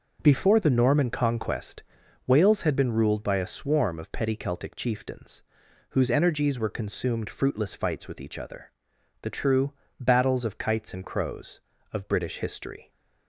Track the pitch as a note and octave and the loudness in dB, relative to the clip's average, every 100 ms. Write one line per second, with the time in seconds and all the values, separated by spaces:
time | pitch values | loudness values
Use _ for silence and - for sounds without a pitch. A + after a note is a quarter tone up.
0 | _ _ D#3 C#3 F#3 A3 D#3 A#2+ B2 D3 | _ _ 4 4 4 4 4 4 4 4
1 | B2+ - A#2 A#2 - C2+ - - - _ | 0 0 0 0 -4 -6 -6 -16 -20 _
2 | _ _ - C3+ G3 G#3+ D#3+ C3+ C3 A2+ | _ _ 2 4 6 4 0 0 0 2
3 | A2 G#2+ G#2+ G2 F2+ - C3+ D3+ G#2 E2 | 2 2 0 0 -2 -6 -2 0 0 -2
4 | E2 - A2+ A2 G2+ F2+ - - B2 G#2+ | -6 -2 -2 -2 -4 -4 -6 -6 -4 -4
5 | - G#1+ - - _ _ _ _ _ C3+ | -8 -12 -14 -20 _ _ _ _ _ 0
6 | B2 C3 F3 D3+ D3 B2+ G#2+ - G#2 - | 2 2 2 2 -2 0 -4 -4 -6 -2
7 | B2+ A#2 G#2+ - C3+ A#2+ G#2 - F2+ E2 | -2 -2 -4 0 0 0 -6 -2 -4 -4
8 | - E2+ C#2 - C2+ - - _ _ _ | -8 -10 -10 -10 -10 -12 -16 _ _ _
9 | _ _ A2+ - C#3 C3 C#3 _ _ _ | _ _ -8 -2 2 2 0 _ _ _
10 | B2 B2 C3 B2+ A#2+ - - A2+ - F#2 | 2 4 4 0 -2 -4 -2 -2 -2 -8
11 | F#2 G#2 D#2 G#1 - - _ _ _ G#2 | -4 -4 -4 -6 -14 -20 _ _ _ -8
12 | - F#2+ E2+ - - - - G#1 - _ | 0 0 0 -4 -6 -6 -10 -12 -18 _
13 | _ _ | _ _